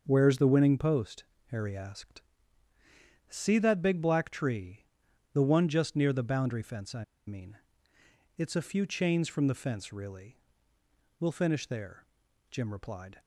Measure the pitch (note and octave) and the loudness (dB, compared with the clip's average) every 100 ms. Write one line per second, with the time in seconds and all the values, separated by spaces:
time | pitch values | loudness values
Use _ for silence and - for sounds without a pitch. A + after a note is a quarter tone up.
0 | - C3+ C#3 C3+ C3+ C#3 C#3+ C3+ D#3 D3 | 4 6 6 6 6 6 6 4 2 0
1 | G#2 - _ _ _ A2+ G#2+ G2 F#2+ G2+ | -2 -12 _ _ _ -6 -6 -8 -12 -14
2 | - - _ _ _ _ _ _ _ - | -18 -20 _ _ _ _ _ _ _ -20
3 | _ _ _ - - A3 A3 G3+ F#3 F3+ | _ _ _ -6 0 2 2 2 0 0
4 | E3 D#3+ - - D3 A2+ F2+ G2 _ _ | 2 0 0 -4 -2 -2 -8 -18 _ _
5 | _ _ _ C#3+ C#3 D#3+ F3 D#3 D3+ D3 | _ _ _ 2 4 4 4 2 0 0
6 | C#3+ C3+ A#2 C3+ B2+ A#2 - A2 G2 A#2+ | 0 0 -2 -2 -2 -4 -8 -10 -10 -12
7 | G#2+ _ - G2 F#2 G#2 _ _ _ _ | -12 _ -14 -14 -14 -20 _ _ _ _
8 | _ _ _ - E3 F3 - G3 G3+ - | _ _ _ -8 -4 -4 -4 -4 -4 -2
9 | F3+ E3+ D#3+ - C#3+ B2 C3+ G#2+ - G2+ | 0 2 0 0 0 0 -6 -6 -10 -10
10 | G2+ F#2+ G2+ _ _ _ _ _ _ _ | -10 -12 -18 _ _ _ _ _ _ _
11 | _ _ E3+ - E3+ D3+ - A#2 F#2+ - | _ _ -4 0 0 0 -4 -8 -8 -16
12 | _ _ _ _ _ - A2+ G2+ - F#2+ | _ _ _ _ _ -6 -6 -6 -10 -12
13 | F#2 - | -14 -20